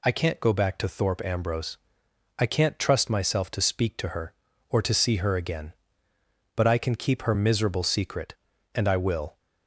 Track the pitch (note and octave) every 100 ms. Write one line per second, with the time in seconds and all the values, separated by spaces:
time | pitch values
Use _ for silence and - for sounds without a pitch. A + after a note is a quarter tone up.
0 | - - E3 - A#2 G2+ G2 - G2 -
1 | G2 F2+ F#2 F2+ E2+ E2 D#2+ - _ _
2 | _ _ _ - B2 - D#3 - - C3
3 | - G#2+ F#2+ G2+ F#2 - - - A2+ -
4 | F2 E2+ E2 _ _ _ _ A#2+ - A2
5 | - G#2 G2+ F#2 E2+ D#2+ D#2 - _ _
6 | _ _ _ _ _ - A2 A#2+ - A#2
7 | - C3 - G2+ G#2+ G#2 G#2+ F2+ F2+ -
8 | F#2+ F2 D#2+ - _ _ _ - G2+ F#2+
9 | F#2 E2 D2+ _ _ _